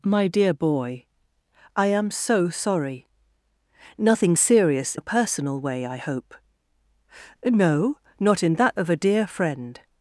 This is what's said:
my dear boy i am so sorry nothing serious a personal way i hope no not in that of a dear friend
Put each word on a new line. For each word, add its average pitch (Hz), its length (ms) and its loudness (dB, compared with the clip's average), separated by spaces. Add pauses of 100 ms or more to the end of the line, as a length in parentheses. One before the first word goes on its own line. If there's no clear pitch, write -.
my 202 240 2
dear 196 240 2
boy 135 540 -2 (680)
i 196 120 2
am 208 220 0
so 190 400 0
sorry 151 580 -6 (920)
nothing 214 360 4
serious 160 640 2
a - 60 -10
personal 143 580 -4
way 127 260 -6
i 127 120 -8
hope - 380 -10 (1160)
no 190 460 2 (220)
not 202 240 2
in 165 100 2
that 240 240 0
of 180 140 -2
a 165 100 0
dear 202 240 2
friend 127 560 -6 (180)